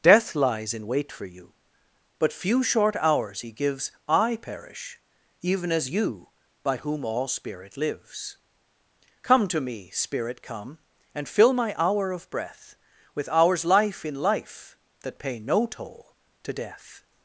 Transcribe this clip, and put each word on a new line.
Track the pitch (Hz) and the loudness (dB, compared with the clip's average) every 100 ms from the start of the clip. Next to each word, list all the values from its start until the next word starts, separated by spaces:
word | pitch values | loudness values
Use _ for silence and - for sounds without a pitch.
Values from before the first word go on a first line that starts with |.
Death | 165 220 226 | 10 8 6
lies | 151 131 110 107 | 0 0 0 -6
in | 113 107 | -8 -2
wait | 135 147 | -4 -4
for | - | -10
you, | 98 90 - _ _ _ _ _ _ _ | -12 -12 -20 _ _ _ _ _ _ _
but | 156 | -2
few | - 180 247 | -2 0 0
short | 240 233 214 | 2 2 2
hours | 208 160 147 107 95 | 2 2 2 0 -8
he | 117 | -12
gives; | 110 143 135 - _ - | -2 -2 -2 -10 _ 0
I | 160 226 226 | 2 2 -2
perish | - 92 73 - - - _ _ _ _ | -6 -10 -10 -14 -14 -16 _ _ _ _
even | 180 190 175 | -2 0 0
as | 165 131 | 0 0
you | 180 196 98 - _ _ _ | 0 0 -4 -16 _ _ _
by | 135 127 | -4 -2
whom | 147 151 123 | -4 -4 -2
all | 110 131 | -2 -2
spirit | - 120 92 98 - | -6 -8 -10 -12 -4
lives. | 151 92 - - - - _ _ _ _ _ _ _ _ | -4 -4 -12 -14 -14 -14 _ _ _ _ _ _ _ _
Come | - 254 196 | 2 2 4
to | 160 | -2
me, | 127 113 90 | -4 -8 -8
spirit, | - - 131 117 127 | -8 -4 -4 -4 -8
come, | - 113 107 160 _ _ _ | -10 -10 -10 -16 _ _ _
and | 147 143 | -10 -4
fill | - 240 | 6 6
my | 254 226 - | 6 -2 0
hour | 170 208 190 | 0 2 -2
of | 180 - | -4 -6
breath | 123 92 - - - _ _ _ | -6 -6 -12 -20 -20 _ _ _
With | - 143 | -6 0
hours | 160 170 175 | 4 6 4
life | 170 196 214 - | 4 4 4 -2
in | 156 139 | -6 0
life | 170 196 - - - _ _ _ | 0 0 -4 -20 -20 _ _ _
that | 131 - | -10 -6
pay | 139 120 | -6 -6
no | 107 180 233 | 0 2 2
toll | - 92 - - _ _ _ | -6 -12 -12 -20 _ _ _
to | - | -8
death. | 135 107 - - - _ _ | -6 -8 -12 -20 -20 _ _